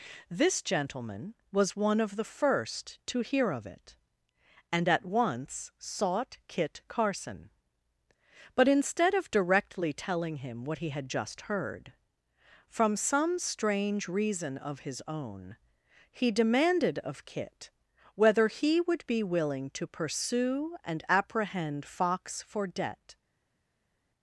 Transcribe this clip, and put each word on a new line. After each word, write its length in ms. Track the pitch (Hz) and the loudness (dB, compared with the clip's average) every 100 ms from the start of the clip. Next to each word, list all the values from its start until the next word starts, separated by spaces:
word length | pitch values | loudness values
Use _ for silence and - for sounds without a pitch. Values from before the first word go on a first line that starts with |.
| - - - | -18 -20 -12
This 320 | 175 349 - | 2 2 2
gentleman 720 | - 170 139 131 113 98 175 - _ | 2 2 2 -4 -8 -8 -10 -14 _
was 240 | 202 190 | 2 2
one 240 | 202 208 214 | 2 2 4
of 160 | 214 | 2
the 80 | 202 | -2
first 760 | 214 - 285 175 110 - - - - | -8 0 2 2 0 -8 -12 -14 -6
to 140 | 247 | -4
hear 300 | 226 277 226 | 0 2 2
of 140 | 127 104 | -2 -8
it, 300 | - - _ _ _ _ _ _ - _ | -16 -20 _ _ _ _ _ _ -20 _
and 180 | 170 175 | 0 4
at 160 | 165 | 2
once 680 | 175 208 220 120 139 - - _ | 2 0 2 0 -8 -12 -14 _
sought 640 | - - 196 190 262 - - | -12 -2 0 0 -4 -12 -8
Kit 340 | - 151 - _ | -2 -2 -4 _
Carson; 640 | - 214 185 - 90 87 _ _ _ _ _ _ _ _ - - | 0 0 -2 -10 -12 -16 _ _ _ _ _ _ _ _ -20 -6
but 120 | - 254 | 4 6
instead 460 | 277 - - 349 | 6 2 2 4
of 160 | 392 - | 4 2
directly 640 | 214 175 190 - - 165 | 0 4 2 2 -4 -4
telling 440 | - - 175 170 151 | -4 -4 -2 -2 -6
him 280 | 127 117 | -8 -8
what 140 | 131 156 | -6 -4
he 100 | 165 | -4
had 220 | 139 131 | -6 -4
just 320 | 139 107 - | -4 -4 -10
heard, 520 | - 202 120 92 - _ _ _ _ _ _ - _ | -6 -4 -4 -8 -14 _ _ _ _ _ _ -20 _
from 280 | - 220 208 | 2 2 2
some 420 | - 277 320 359 | 0 2 2 0
strange 720 | - - 214 202 202 208 185 | -4 -2 0 0 0 -2 -2
reason 500 | 185 214 185 160 135 | 0 0 -2 -4 -6
of 220 | 143 139 | -8 -8
his 220 | 147 127 - | -8 -8 -8
own, 500 | 156 123 98 92 107 _ _ _ - _ | -6 -6 -10 -14 -16 _ _ _ -20 _
he 200 | - 240 | -2 0
demanded 680 | 214 226 247 330 359 220 147 | 4 4 4 4 4 2 0
of 260 | - 143 - | -8 -10 -10
Kit 440 | 151 107 _ - _ _ _ - - | -8 -8 _ -20 _ _ _ -20 4
whether 320 | 220 214 220 | 6 6 2
he 340 | - 294 330 | 2 2 2
would 240 | 349 339 - | 2 -2 0
be 180 | 226 | -2
willing 460 | 202 175 151 135 135 | 0 0 0 -2 -6
to 180 | - 165 | -6 -8
pursue 880 | - 156 - - 240 247 269 311 339 | -4 -4 -2 -2 0 0 -2 -4 -8
and 200 | 170 160 - | -6 -6 2
apprehend 800 | 190 - 226 196 190 156 143 - | 2 2 -4 -2 -2 -4 -4 -8
Fox 560 | - 180 180 - - | -2 0 0 -6 -14
for 260 | - 220 196 | -8 -4 -4
debt. 480 | 196 139 - - - _ _ _ _ _ _ _ _ _ _ | -4 -6 -6 -20 -20 _ _ _ _ _ _ _ _ _ _